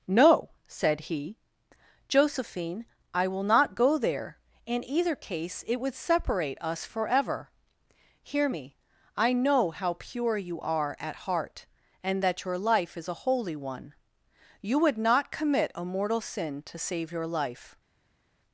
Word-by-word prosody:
"No," 255 - +8 0.2
said 150 -1 +1
he, 155 +5 -6 0.7
"Josephine, 235 - +1 0.3
I 180 +1 +2
will 190 +1 -3
not 225 +8 +5
go 270 +6 +4
there. - - -2 0.3
In 240 +1 -2
either 330 +4 +1
case 170 - -6
it 240 +2 0
would 265 +1 -2
separate 225 - 0
us 165 0 -4
forever. 235 +5 0 0.7
Hear 290 0 +1
me, 140 - -6 0.4
I 235 +4 +4
know 250 -6 +3
how 175 0 -2
pure 235 +3 -2
you 175 -4 -6
are 150 -3 -1
at - - -8
heart, - - -3 0.4
and 190 +1 -1
that 180 0 +1
your 180 -1 -2
life 195 -4 +1
is 170 +1 -8
a 175 +8 -7
holy 235 -12 0
one. 135 0 -9 0.7
You 235 +8 +1
would 310 -7 +4
not 235 +5 +3
commit 300 -2 +1
a 175 - -6
mortal 200 +5 -1
sin 145 -8 -6
to 170 - -13
save 165 -1 -3
your 165 -1 -4
life." 150 -7 -4
195 Hz, 150 wpm, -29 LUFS, 170-250 Hz, 0.7 s, No